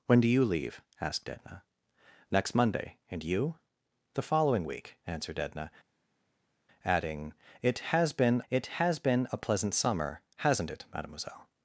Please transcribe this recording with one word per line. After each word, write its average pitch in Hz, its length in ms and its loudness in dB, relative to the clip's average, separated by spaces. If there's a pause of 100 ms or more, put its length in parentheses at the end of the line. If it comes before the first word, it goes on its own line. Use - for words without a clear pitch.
"When 123 120 8
do 117 80 6
you 127 160 4
leave?" 82 380 -2 (180)
asked 76 300 -4
Edna. 90 340 -14 (680)
"Next - 240 0
Monday; 120 420 0 (140)
and 82 120 -6
you?" 104 360 -2 (560)
"The 131 80 -2
following 143 420 2
week," 67 400 -10
answered 80 320 -6
Edna, 76 320 -6 (1120)
adding, 78 520 -2 (260)
"It 123 200 0 (120)
has 160 220 2
been 120 340 2
it 127 200 -2 (120)
has 170 220 2
been 127 320 2
a 127 60 -4
pleasant 104 360 0
summer, 80 460 -2 (160)
hasn't 117 340 0
it, - 240 -12
Mademoiselle?" - 560 -10 (160)